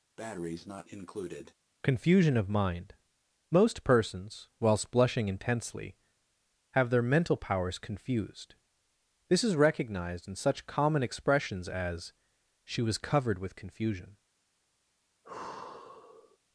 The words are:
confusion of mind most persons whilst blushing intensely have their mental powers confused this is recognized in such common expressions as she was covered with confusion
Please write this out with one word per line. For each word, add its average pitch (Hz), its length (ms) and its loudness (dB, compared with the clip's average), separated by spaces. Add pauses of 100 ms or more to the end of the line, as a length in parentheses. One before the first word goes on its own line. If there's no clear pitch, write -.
(1800)
confusion 156 540 4
of 104 100 2
mind 95 460 -2 (600)
most 202 320 4
persons 110 760 0
whilst 107 320 2
blushing 120 380 2
intensely 101 680 -4 (760)
have 127 180 2
their 120 140 4
mental 147 320 4
powers 92 420 -2
confused - 760 -6 (720)
this 180 160 4
is 208 120 2
recognized 107 720 0
in 98 60 -8
such - 320 0
common 147 380 2
expressions 110 640 -2
as 87 460 -6 (500)
she - 180 -4
was 110 160 0
covered 123 400 0
with 95 160 -8
confusion 95 640 -6 (2250)